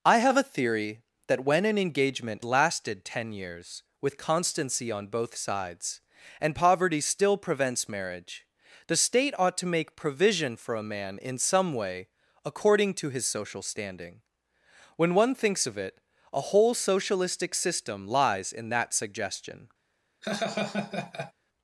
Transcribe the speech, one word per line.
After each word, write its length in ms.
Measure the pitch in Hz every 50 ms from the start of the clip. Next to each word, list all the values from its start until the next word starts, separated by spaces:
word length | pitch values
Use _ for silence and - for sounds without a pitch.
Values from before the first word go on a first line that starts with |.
| _
I 140 | 160 202
have 180 | 233 226 269 240
a 60 | 277
theory 640 | 269 - - - 127 117 113 107 107 107 107 113 _ _ _ _ _
that 180 | - 135 123 135
when 180 | 139 147 165 202
an 140 | 220 214
engagement 680 | 202 190 175 131 139 135 135 131 - 120 113 107 101
lasted 640 | - 117 127 131 151 170 - - _ 120 107 95 _
ten 260 | - - 127 113 113
years, 520 | 107 98 95 87 85 85 90 - - - _ _ _ _
with 160 | - 139 -
constancy 720 | - - - 160 170 180 - - - 147 127 - - 123 117
on 180 | 107 101 104 98
both 280 | 110 117 117 - -
sides, 640 | - - - 101 98 92 90 87 - - - - - _ _ _ _ - - - -
and 140 | 151 156 147
poverty 440 | - 170 175 185 170 185 180 156 151
still 380 | 139 - - - 196 202 202
prevents 500 | 196 - 180 156 131 139 127 123 - -
marriage, 600 | - 107 98 95 92 90 90 87 - - - _ _ _ _ _ _ - - _
the 100 | - 165
State 380 | 156 - - - 240 277 285 -
ought 180 | - 185 185 180 -
to 80 | 180
make 280 | 180 170 165 156 - _
provision 640 | - - 156 139 135 180 220 214 165 156 127 113
for 180 | - - - 117
a 80 | 110
man 360 | 107 107 107 101 98 95 98 98
in 180 | - 131 127
some 380 | 127 - - 190 190 190 175 143
way, 340 | 117 101 92 92 90 92 _ _ _ _ _ _ _
according 520 | _ 147 - - - 214 208 208 208 196 185
to 160 | - - 147
his 160 | 127 131 107
social 340 | - - 107 101 - - 101
standing. 640 | 92 - - - 104 98 92 90 87 85 92 110 _ _ _ _ _ _ _ _ _ _ _ - - _ _
When 160 | - 165 175
one 220 | 175 196 226 254 269
thinks 320 | - - 208 190 - -
of 100 | 127 101
it, 240 | 101 95 95 _ _ _ _ _ _ _ _
a 80 | - 139
whole 320 | 135 - - 202 220 233
socialistic 800 | 240 - - - 190 196 - - 208 185 180 175 - - 180 175
system 540 | - - - 185 170 - _ - 107 98 98
lies 460 | 98 120 135 139 117 101 95 92 -
in 180 | - 117 117 110
that 240 | 120 117 110 - -
suggestion." 720 | - 120 104 95 113 104 95 - - - - - 95 104 _ _ _ _ _ _ _ _ _ _ _ - 220 208 - 226 202 - 208 190 - - 208 202 - - 180 - - - - - - _ _ _ _ _ _